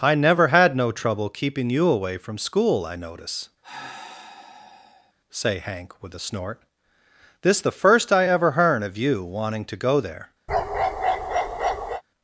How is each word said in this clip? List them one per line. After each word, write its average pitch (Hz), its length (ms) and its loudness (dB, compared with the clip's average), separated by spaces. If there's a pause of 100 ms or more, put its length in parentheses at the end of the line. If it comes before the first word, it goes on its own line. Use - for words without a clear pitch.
"I 147 120 4
never 160 320 6
had 165 280 6
no 123 160 2
trouble 107 380 -2
keeping 139 400 -4
you 147 180 2
away 95 300 0
from 107 220 -10
school, 190 480 0
I 87 80 -8
notice," 85 540 -10 (1800)
say 104 260 -2
Hank, 90 460 -12
with 90 100 -14
a 90 60 -14
snort. 101 420 -8 (800)
"This 196 180 2
the - 140 0
first 220 400 4
I 185 140 4
ever 175 300 2
hearn 151 300 2
of 101 140 -6
you 117 260 0
wanting 107 420 -4
to 107 120 -10
go 127 240 2
there." 87 300 -8 (1900)